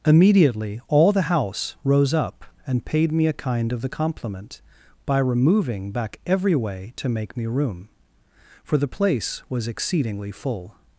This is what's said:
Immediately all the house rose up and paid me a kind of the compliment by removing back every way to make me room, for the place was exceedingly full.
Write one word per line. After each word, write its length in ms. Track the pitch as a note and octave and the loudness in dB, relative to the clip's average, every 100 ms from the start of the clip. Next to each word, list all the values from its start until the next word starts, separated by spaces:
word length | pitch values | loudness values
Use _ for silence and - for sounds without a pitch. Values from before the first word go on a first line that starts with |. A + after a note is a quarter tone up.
Immediately 760 | D3+ D#3 F#3+ G3+ D3 G#2+ G#2+ A2 - | 6 8 8 6 4 2 -6 -8 0
all 240 | D3 F3 | 4 4
the 180 | G3 E3 | 2 0
house 480 | E3+ G#2 - - - | 0 -2 -6 -12 -6
rose 300 | C3+ C#3+ C#3 | 0 2 2
up 320 | D#3 B2 _ - _ - | 0 -2 _ -20 _ -4
and 200 | B2+ - | -4 -2
paid 260 | D#3 D#3+ | 0 0
me 160 | D#3+ D#3+ | 2 0
a 60 | |
kind 400 | D3 C3 A#2+ A#2 | -2 -4 -2 -2
of 80 | A#2+ | -4
the 80 | B2+ | -6
compliment 720 | - D#3+ D#3+ A2+ F#2+ - - - _ - _ - | -4 -4 -4 -8 -8 -12 -20 -20 _ -20 _ -2
by 120 | C#3 | 0
removing 720 | C3 A#2+ C3+ G#3+ C#3+ G2+ G2 | 2 2 4 2 0 -4 -6
back 280 | A2 A2 - - | -6 -6 -8 -2
every 300 | F#3 G3 D3+ | 0 2 0
way 380 | G#2+ F#2+ G2 - | -2 -6 -10 -6
to 140 | C3 | -4
make 260 | A2+ A2 - | -4 -4 -6
me 100 | A2+ | -4
room, 420 | B2 C#3 F2 G#2 _ _ _ _ _ - - | -2 -2 -6 -14 _ _ _ _ _ -20 -20
for 140 | - C#3+ | -2 -2
the 100 | C3+ | -2
place 540 | - G3+ B2+ - - - | 0 0 0 -4 -10 -6
was 180 | B2+ A2+ | -4 -4
exceedingly 640 | A2 - E3+ A#2 G2+ G2+ | -6 -2 -2 -2 -4 -8
full. 440 | - C#3 G#2 F#2 - _ | -6 -6 -6 -10 -18 _